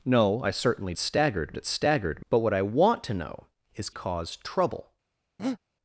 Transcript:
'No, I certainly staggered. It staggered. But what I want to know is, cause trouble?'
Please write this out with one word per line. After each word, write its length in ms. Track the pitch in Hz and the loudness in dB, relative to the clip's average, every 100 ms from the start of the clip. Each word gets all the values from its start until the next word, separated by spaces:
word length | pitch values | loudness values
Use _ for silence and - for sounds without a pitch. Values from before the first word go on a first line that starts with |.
'No, 400 | 127 123 101 110 | 4 4 4 2
I 80 | 98 | -2
certainly 420 | - 123 - 95 82 | 0 0 0 -4 -4
staggered. 580 | - 147 151 95 73 - | -2 2 2 0 -4 -6
It 80 | |
staggered. 580 | - - - 147 87 - - | -6 0 2 2 -2 -6 0
But 100 | 120 | 2
what 140 | 113 | 2
I 80 | 98 | 2
want 420 | 98 120 202 233 | 0 4 4 2
to 100 | - | -4
know 340 | 98 76 - - _ _ - | -6 -6 -10 -18 _ _ -10
is, 140 | 104 | -10
cause 460 | - 98 87 82 - | -8 -6 -6 -6 -10
trouble?' 540 | - - 170 - - _ _ _ _ - 233 240 _ _ | -6 0 0 -2 -14 _ _ _ _ -8 -6 -6 _ _